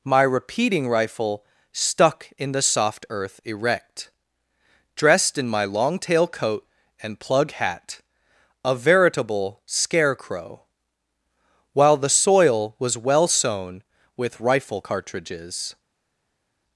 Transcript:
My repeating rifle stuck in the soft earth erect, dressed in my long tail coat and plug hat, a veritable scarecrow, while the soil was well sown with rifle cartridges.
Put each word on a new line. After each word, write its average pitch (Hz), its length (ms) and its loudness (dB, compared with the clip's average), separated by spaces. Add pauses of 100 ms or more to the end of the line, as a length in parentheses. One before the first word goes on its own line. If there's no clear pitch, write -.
My 135 200 4
repeating 135 640 0
rifle 110 540 -2 (280)
stuck - 680 0
in 139 140 -6
the 135 100 -2
soft - 480 -2
earth 101 340 -8
erect, 110 640 -6 (880)
dressed 160 420 2
in 131 100 -4
my 107 160 0
long 113 360 -2
tail 170 280 0
coat 110 380 -6 (380)
and 107 160 -10
plug 143 320 -2
hat, - 500 -6 (640)
a 131 80 0
veritable 123 920 0
scarecrow, 117 960 -4 (1080)
while 147 240 6
the 139 120 -4
soil 135 680 4
was 120 180 -2
well 139 300 2
sown 95 560 -4 (340)
with 120 240 -6
rifle 117 400 0
cartridges. 90 960 -8 (1000)